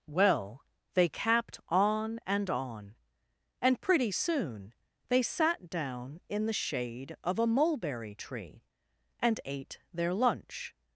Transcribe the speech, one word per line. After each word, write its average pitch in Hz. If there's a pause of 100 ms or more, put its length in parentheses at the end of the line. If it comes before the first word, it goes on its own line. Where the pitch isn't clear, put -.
Well, 143 (300)
they 180
capped - (100)
on 214
and 202
on, 120 (640)
and 254
pretty 262
soon 131 (340)
they 254
sat 311
down 135
in 214
the 220
shade 127
of 180
a 233
mulberry 202
tree - (560)
and 233
ate 139 (140)
their 170
lunch. 196 (200)